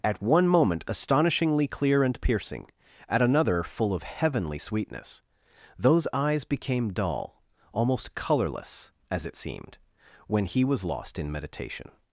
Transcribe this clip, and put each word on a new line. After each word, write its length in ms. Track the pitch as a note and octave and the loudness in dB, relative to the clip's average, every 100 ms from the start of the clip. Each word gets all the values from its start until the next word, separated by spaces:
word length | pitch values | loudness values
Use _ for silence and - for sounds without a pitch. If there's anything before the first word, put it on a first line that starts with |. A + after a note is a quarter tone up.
At 180 | G#2+ G2+ | -2 -2
one 260 | G#2 E3 F3+ | 2 4 6
moment 360 | F3 A#2+ E2 - | 4 4 2 -2
astonishingly 800 | - - C#3 E3 - E3 D3+ D3 | -6 2 2 4 2 2 2 0
clear 360 | - C#3 C#3 | 0 2 4
and 160 | C3 B2 | 2 2
piercing, 460 | - G#2+ - A#1+ G1+ _ _ - - | 2 0 -2 -10 -12 _ _ -20 -2
at 140 | A#2 | 2
another 400 | B2 D3 C3+ F2 | 4 4 4 2
full 320 | E2+ - A2 | -2 -2 0
of 100 | F2+ | 0
heavenly 540 | - - D#3+ C3 E2 | -4 -2 0 0 -2
sweetness, 680 | D2 - G#2+ - A#1+ - - _ _ _ _ - - | -4 -4 -4 -4 -10 -12 -16 _ _ _ _ -20 0
those 300 | B2+ E3 D3+ | 4 4 2
eyes 320 | C3+ D3 D3+ | -2 0 -2
became 480 | - D3 - B2 A#2 | -2 -4 -2 -2 0
dull, 500 | F#2+ F#2 B1 - _ _ _ _ | -2 -2 -4 -8 _ _ _ _
almost 420 | - A#2 C3 - | -2 0 0 -4
colorless, 760 | - - D3 F2+ G#1+ - - - _ _ | -10 -2 0 0 -4 -8 -8 -10 _ _
as 160 | F2 D#2 | -6 -4
it 80 | |
seemed, 420 | - - G1+ G1+ - _ _ _ - - | -6 -8 -8 -14 -20 _ _ _ -20 -2
when 160 | G#2+ | 0
he 180 | F#2+ B2+ | 2 2
was 220 | C3 C3+ | 2 0
lost 340 | F#2 C2 - - | -2 -4 -6 -6
in 140 | D2 | -6
meditation. 580 | D2 D2 - A1+ - - _ _ | -6 -8 -10 -10 -10 -14 _ _